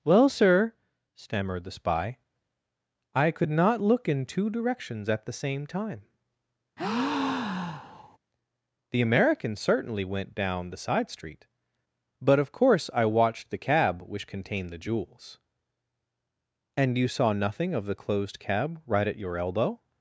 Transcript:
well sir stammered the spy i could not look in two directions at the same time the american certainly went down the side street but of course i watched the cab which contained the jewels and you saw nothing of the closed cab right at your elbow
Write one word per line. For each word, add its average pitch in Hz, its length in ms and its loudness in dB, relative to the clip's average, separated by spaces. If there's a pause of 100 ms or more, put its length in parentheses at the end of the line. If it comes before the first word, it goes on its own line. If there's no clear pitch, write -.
well 220 260 8
sir 208 440 4 (400)
stammered 95 500 -4
the 92 80 -12
spy 87 460 -2 (960)
i 147 180 4
could 160 200 -2
not 190 300 4
look 208 280 2
in 139 160 0
two 202 240 -2
directions 226 580 -4
at 110 180 0
the 120 80 -8
same 139 340 -6
time 180 400 -8 (2750)
the 123 100 0
american 123 540 2
certainly 117 480 -2
went 95 320 -6
down 90 360 -4
the 92 60 -12
side 185 320 -2
street - 380 -16 (760)
but 139 160 4
of 143 140 -2
course 247 420 2
i 117 120 2
watched 113 440 2
the - 80 -6
cab 123 440 0
which 101 260 -10
contained 95 440 -8
the 85 120 -12
jewels - 560 -6 (1400)
and 127 220 2
you 127 100 2
saw 120 240 2
nothing 104 420 -2
of 107 120 -2
the 101 100 -2
closed 101 460 -4
cab 147 440 -4
right 104 220 0
at 104 120 -4
your 90 200 -6
elbow 104 440 -2 (180)